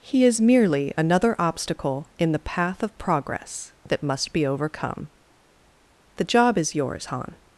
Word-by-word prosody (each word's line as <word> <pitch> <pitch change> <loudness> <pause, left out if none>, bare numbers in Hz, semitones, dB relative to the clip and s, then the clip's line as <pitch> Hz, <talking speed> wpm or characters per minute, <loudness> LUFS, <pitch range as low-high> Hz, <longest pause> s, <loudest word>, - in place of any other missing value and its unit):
He 260 -2 +3
is 235 -2 +4
merely 210 - +4
another 180 +8 +3
obstacle 160 -4 -2
in 165 -1 +1
the 150 - 0
path 180 +6 -3
of 220 -1 -4
progress 160 -8 -4
that - - -1
must 135 -2 -2
be 155 -5 0
overcome. 145 +3 -5 1.1
The - - -1
job 240 -2 +4
is 160 -2 0
yours, 145 -4 -4
Han." - - -8
165 Hz, 150 wpm, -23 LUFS, 150-225 Hz, 1.1 s, is